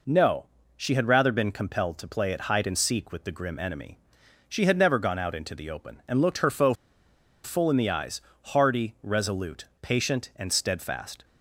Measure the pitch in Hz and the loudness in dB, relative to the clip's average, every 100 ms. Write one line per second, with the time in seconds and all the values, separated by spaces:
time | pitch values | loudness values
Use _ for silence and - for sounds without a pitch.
0 | - 165 147 71 - _ _ _ - 131 | 4 4 4 2 -8 _ _ _ 0 0
1 | 117 127 131 117 107 - 98 - 90 - | 4 4 6 2 -2 -2 -4 -2 -4 -4
2 | 85 - 98 90 - 104 101 92 - 117 | -8 -4 -2 -4 0 0 0 -2 -2 -2
3 | - 87 - 80 90 78 90 76 60 - | -6 -10 -10 -8 -8 -6 -6 -6 -12 -18
4 | _ _ _ _ _ - 185 185 185 127 | _ _ _ _ _ 0 2 4 4 4
5 | 98 90 90 82 78 73 78 78 - 58 | 0 0 -2 -4 -10 -10 -10 -10 -12 -18
6 | - 123 170 - 151 - 139 120 _ _ | -2 0 2 2 -2 4 2 2 _ _
7 | _ _ _ _ - 175 165 135 107 80 | _ _ _ _ -4 0 2 2 2 -2
8 | 64 - _ _ - 143 139 123 110 _ | -6 -12 _ _ -2 4 4 2 -4 _
9 | 101 104 101 95 90 - - _ - 127 | -2 -2 0 -4 -6 -10 -18 _ -2 -2
10 | - 131 - - 92 - - 90 - 65 | 0 -2 -4 -10 -4 -2 -2 -4 -6 -8
11 | - - _ _ | -10 -18 _ _